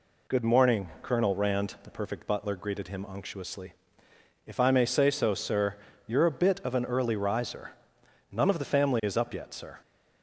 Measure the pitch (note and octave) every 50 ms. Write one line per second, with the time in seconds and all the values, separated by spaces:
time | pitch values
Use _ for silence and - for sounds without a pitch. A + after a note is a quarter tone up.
0 | _ _ _ _ _ _ C3 B2 A2+ A#2 A#2 C3 B2+ B2+ A#2 G#2 F#2 F2 - -
1 | - - B2+ A#2 A#2 G2+ F#2+ F#2 G#2 G2+ G2 G2 G2+ G2+ - - - - - -
2 | G#2+ - G2+ E2+ - - G#2 G2+ - G#2 G2+ F2+ - G#2 G2 G2 F#2+ F2 G2+ F#2+
3 | F#2+ - F#2+ G2 F#2+ - - G2+ F2+ - - G2+ F#2 F#2 - _ _ _ _ _
4 | _ _ - - _ _ _ _ _ - G#2 - B2 C3 C3 B2+ B2 A2+ - -
5 | C#3 C#3+ C#3 - B2 A2 G2+ - - - A2+ G#2 G2+ G2+ G2 - - - - _
6 | _ - A2+ C3+ E3 E3+ C3+ - F3 F#3+ F3+ - - B2 A#2+ B2+ B2 B2+ B2 C3
7 | B2+ A#2 A2+ G2+ G2+ G2+ G#2 A#2+ B2 - - C2+ - - - _ _ _ _ _
8 | _ - _ _ _ _ G2 G#2 C3 F#3+ F#3 D#3+ C#3 - - C#3 C#3+ C#3+ C3 A2+
9 | A2 G#2 F#2+ A#2 A#2+ - - F2 D2 - - - - D2+ D2 - - _ _ _
10 | _ _ _ _